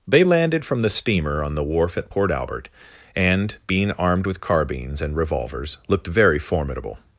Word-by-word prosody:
They - - +7
landed 165 -4 +3
from 135 -4 -2
the 110 - +2
steamer 85 -9 +2
on 75 0 -5
the 75 - -2
wharf 85 +3 -1
at - - -5
Port 100 -2 -1
Albert, 65 -5 -5 0.5
and, 95 +3 +2
being 95 +2 +1
armed 90 +1 0
with 95 -2 -4
carbines 65 +3 -2
and 75 -1 -4
revolvers, 80 -2 -3
looked - - 0
very - - +4
formidable. 70 -7 -5
90 Hz, 175 wpm, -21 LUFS, 75-100 Hz, 0.5 s, They